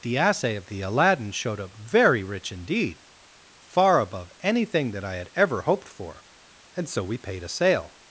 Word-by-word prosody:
The 120 +1 -3
assay 155 - +2
of 100 -4 -10
the 100 -1 -9
Aladdin 115 - +3
showed 105 +2 -4
up 95 0 -11
very 110 0 +4
rich 95 0 -8
indeed, 90 -3 -3 0.5
far 185 -1 +4
above 95 -3 -6
anything 190 - 0
that 100 -1 -9
I 95 -2 -6
had 90 0 -9
ever - - +2
hoped - - 0
for, - - -15 0.5
and 175 -4 -5
so 100 - -3
we 110 +6 -5
paid 95 -6 -10
a 85 - -10
sale. - - +1
105 Hz, 185 wpm, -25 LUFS, 95-145 Hz, 0.5 s, very